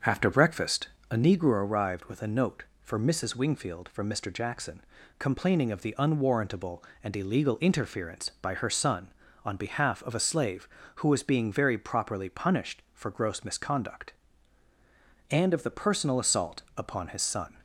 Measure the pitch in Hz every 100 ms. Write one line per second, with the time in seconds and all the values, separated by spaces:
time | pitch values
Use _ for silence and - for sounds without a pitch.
0 | - - 107 127 160 - 87 - - -
1 | - 113 147 190 156 104 101 107 98 90
2 | - 104 107 113 120 - - _ - 113
3 | 120 160 107 117 143 143 92 85 90 -
4 | 104 101 104 90 117 120 - 80 - -
5 | - _ 139 131 185 180 120 101 110 107
6 | 147 151 131 117 104 92 90 87 - -
7 | 104 101 95 123 143 113 175 175 104 -
8 | 85 - - - 92 92 113 - 147 95
9 | 92 _ - - 104 98 101 - 143 101
10 | 127 113 - 165 120 92 - - - -
11 | 151 143 - 131 110 101 139 107 - 117
12 | 104 101 95 - 180 170 - - _ -
13 | 104 - 110 - 110 - - 143 101 -
14 | - _ _ _ _ _ _ _ _ _
15 | _ _ _ 147 185 165 - - 208 196
16 | 151 127 - 110 85 - - - - 101
17 | 85 95 - 104 82 -